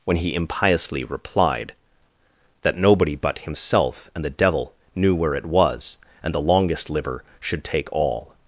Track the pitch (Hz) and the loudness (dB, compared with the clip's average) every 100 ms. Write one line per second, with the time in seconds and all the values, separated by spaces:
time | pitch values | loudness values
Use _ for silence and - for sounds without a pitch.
0 | - 87 87 76 82 - 101 85 - 73 | 0 0 0 -4 -4 0 2 2 0 -8
1 | 64 69 - 101 85 60 57 - _ _ | -6 -10 -2 2 2 0 -8 -16 _ _
2 | _ _ _ _ _ _ - - 98 101 | _ _ _ _ _ _ -2 2 4 4
3 | 82 73 73 - - 76 - 107 65 - | 2 0 -4 -4 -8 -6 0 2 0 -4
4 | - - 73 69 95 78 62 _ _ - | -16 -8 -8 2 2 2 -6 _ _ 0
5 | 95 85 80 69 82 87 85 62 - - | 2 2 0 -2 0 4 4 2 -8 -10
6 | _ _ - 78 76 92 92 80 - 76 | _ _ -4 -2 2 4 2 -2 -2 -4
7 | 67 64 _ - - 78 - 78 - 78 | -4 -10 _ -12 -6 -6 -4 -4 -4 -2
8 | 76 58 58 _ | -2 -4 -10 _